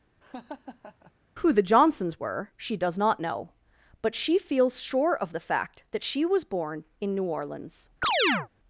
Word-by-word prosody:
Who 335 -3 +5
the 205 - +5
Johnsons 205 - +4
were 200 - -6
she 225 - -5
does 180 -1 -2
not 215 +2 +2
know, - - -6 0.5
but 225 0 -1
she 320 +10 +2
feels 255 -8 +1
sure 280 +6 +1
of - - -6
the - - -6
fact - - -4
that 440 - -5
she 290 +4 0
was 380 -1 +1
born 160 - -6 0.2
in 200 -1 -3
New 195 -1 -2
Orleans. 155 -4 -7
225 Hz, 150 wpm, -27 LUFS, 190-305 Hz, 0.5 s, Who